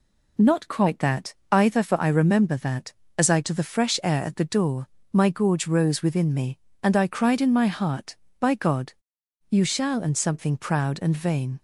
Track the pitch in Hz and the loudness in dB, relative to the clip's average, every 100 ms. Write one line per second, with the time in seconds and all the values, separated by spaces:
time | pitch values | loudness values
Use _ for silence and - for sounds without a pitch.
0 | _ _ _ - 220 339 - - 185 - | _ _ _ 4 4 4 -2 0 0 2
1 | 143 131 - - _ 196 208 226 202 175 | -2 -2 -6 -20 _ 2 4 2 0 0
2 | 160 151 160 208 190 139 135 127 - _ | 2 2 4 2 2 0 -4 -6 -8 _
3 | - - 170 165 151 170 160 - 233 - | -10 -2 2 2 0 -4 -4 -2 -2 -2
4 | 180 143 143 - 160 214 165 131 135 - | -2 -2 -4 -4 -2 0 0 -2 -8 -18
5 | _ 196 196 180 208 175 165 165 160 147 | _ 2 2 2 0 0 0 2 2 0
6 | 165 175 165 139 127 135 - _ 202 196 | -2 0 0 -2 -4 -8 -18 _ 0 2
7 | 190 - 233 254 269 240 226 175 180 131 | 0 0 0 2 2 2 0 0 -4 -4
8 | - - - _ 254 262 170 135 127 _ | -8 -20 -20 _ -2 0 0 -2 -4 _
9 | _ _ _ _ _ 202 185 - 269 240 | _ _ _ _ _ 0 0 -2 -4 -2
10 | 165 147 165 156 151 143 - 156 139 139 | -2 -2 -2 -2 -4 -4 -2 -2 0 -2
11 | 170 151 170 151 127 131 | -2 -2 -2 -2 -4 -6